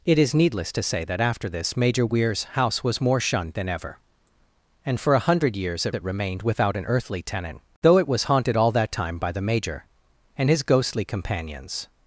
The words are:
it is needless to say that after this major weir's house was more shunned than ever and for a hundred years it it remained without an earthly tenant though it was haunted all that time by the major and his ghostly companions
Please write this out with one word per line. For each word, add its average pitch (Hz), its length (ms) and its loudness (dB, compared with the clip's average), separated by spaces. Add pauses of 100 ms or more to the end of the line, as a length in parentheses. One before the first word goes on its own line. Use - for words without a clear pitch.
it 160 140 4
is 147 160 4
needless 147 380 2
to - 100 -2
say 82 240 -4
that 90 160 -4
after 117 260 -2
this 85 300 -6
major 123 280 2
weir's 113 400 0 (100)
house 123 280 0
was 120 160 -2
more 127 200 2
shunned 92 340 -2
than 92 160 -4
ever 82 300 -8 (840)
and 127 160 -2
for 147 140 2
a 131 60 6
hundred 151 360 2
years 90 300 -4
it 117 100 -2
it 87 100 -6
remained 95 380 -4
without 107 360 0
an 92 100 -6
earthly 113 340 -2
tenant 87 400 -8 (220)
though 175 160 8
it 175 80 2
was 127 160 0
haunted 131 340 2
all 113 160 4
that 110 200 2
time 85 260 -4
by 87 160 -2
the 98 80 -2
major 104 440 -2 (520)
and 135 120 2
his 151 140 4
ghostly 127 400 2
companions 80 840 -8 (160)